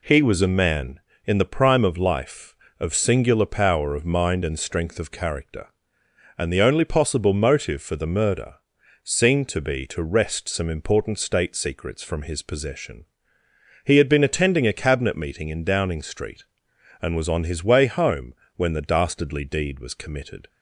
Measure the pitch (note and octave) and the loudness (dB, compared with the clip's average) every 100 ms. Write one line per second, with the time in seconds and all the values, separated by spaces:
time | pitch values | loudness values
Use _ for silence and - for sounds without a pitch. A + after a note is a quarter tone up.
0 | - D3 C3+ F2 F#2 F#2 F2+ D2+ C2 C#2+ | 4 4 4 2 2 2 2 0 -6 -14
1 | _ _ - G2+ - - C3+ C3 G2+ E2+ | _ _ -2 0 0 2 4 4 2 2
2 | F#2 C#2+ C2 - - _ _ _ E2+ - | 0 0 -6 -16 -20 _ _ _ -4 -2
3 | - B2+ A#2+ A2+ G2+ - G2 E2 D2 C#2+ | 2 2 4 2 0 2 2 2 0 -4
4 | E2 E2+ F2 F#2 E2 D#2 - F2 E2 - | -2 0 2 0 -2 -4 -4 -4 -4 -8
5 | E2 - E2+ C#2+ - - - _ _ _ | -12 -6 -6 -6 -10 -18 -18 _ _ _
6 | _ _ - - E2+ F#2 A2+ D#3 D#3+ E3 | _ _ -18 -6 -2 4 4 4 2 2
7 | D3 C3 G2+ G2 A#2 D3 - C#2+ - D2+ | 2 2 2 4 2 2 0 -8 -6 -6
8 | D#2+ F#2+ G#2+ F#2+ - - _ _ _ _ | -2 0 0 -2 -8 -18 _ _ _ _
9 | - - A#2+ C#3 C3+ - C#2+ C#2 C2+ - | -6 2 4 2 -2 -6 -4 -6 -6 -6
10 | D#2+ G#2+ G#2 - - - E2 D#2+ - G#2+ | 0 0 0 -4 -8 -6 -4 -4 0 0
11 | - G#2 - F#2 F2+ - - C2+ C2+ - | 0 -6 -2 -2 -2 -4 -8 -8 -12 -12
12 | - D#2 C#2+ D2+ - D2+ D2 C2+ - A1 | -8 -8 -6 -8 -8 -8 -8 -10 -16 -18
13 | - _ _ _ _ _ _ _ - C#3+ | -20 _ _ _ _ _ _ _ 4 6
14 | C3+ D3 C#3 - F#3 F3 A#2 - C3 C3 | 8 4 4 2 2 4 2 2 2 2
15 | A#2+ - D2 - D#2 D#2+ E2 G2 F#2+ E2 | 2 -2 -8 -8 -6 -4 0 0 0 -4
16 | - - A#1 - _ _ _ _ _ - | -8 -10 -12 -12 _ _ _ _ _ -8
17 | E2+ E2 D#2+ E2+ E2+ E2+ F#2 B2+ B2+ - | -2 -2 0 0 -2 -2 4 4 4 2
18 | D#3+ D2+ B1 - _ - F2 D#2 D2 E2 | 0 -2 -8 -20 _ -2 -2 -2 0 0
19 | F2 - D2+ D2 C#2+ D#2 D2 C#2 B1 - | 0 -4 -6 -6 -6 -4 -4 -8 -14 -14
20 | - D2 - G1+ - _ | -10 -10 -10 -18 -20 _